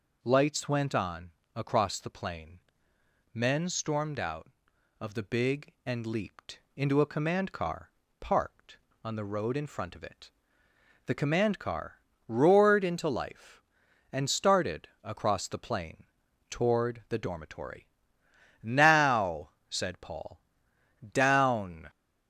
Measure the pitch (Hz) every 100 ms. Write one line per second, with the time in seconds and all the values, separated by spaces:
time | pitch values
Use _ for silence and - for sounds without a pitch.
0 | _ _ 117 131 147 - - 143 139 123
1 | 92 82 87 _ _ 117 - 117 98 -
2 | - - 98 85 80 87 _ _ _ _
3 | _ _ _ 113 120 147 175 - - 147
4 | 151 135 87 80 - _ _ _ _ _
5 | 110 104 98 117 123 147 - _ - 120
6 | 113 113 95 - - - _ - 139 139
7 | 147 151 156 185 196 - 82 82 - _
8 | _ _ - 190 - _ _ - _ _
9 | 113 110 101 104 113 135 147 - 87 82
10 | 78 - - _ _ _ _ _ _ _
11 | - - 143 165 214 190 - 80 - -
12 | _ _ - 113 156 202 208 208 185 175
13 | 160 104 73 - - - _ _ _ _
14 | _ 135 139 - 202 196 131 76 - _
15 | 104 107 110 95 - 101 - 110 82 85
16 | - _ _ _ _ - 120 117 120 117
17 | _ 113 101 85 76 - 65 - _ _
18 | _ _ _ _ _ _ 110 131 156 156
19 | 143 117 95 78 - _ _ - 92 90
20 | - 78 - - _ _ _ _ _ _
21 | 107 135 135 139 135 117 95 82 78 _
22 | _ _